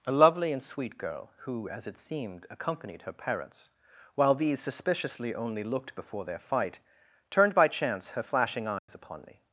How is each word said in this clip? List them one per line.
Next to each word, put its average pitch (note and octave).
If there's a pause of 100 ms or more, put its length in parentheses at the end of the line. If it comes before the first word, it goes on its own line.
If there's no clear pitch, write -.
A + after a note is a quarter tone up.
A C3
lovely D#3+
and C3
sweet -
girl, D2+ (100)
who, A#2
as F#2
it G#2
seemed, G#2
accompanied G#2+
her F#2
parents, - (460)
while C#3
these D3
suspiciously -
only A2
looked B2+
before G2
their E2+
fight, A2+ (500)
turned G3+
by E3
chance A#2+
her A#2
flashing A#2
eyes G2+
upon D2+
me. - (120)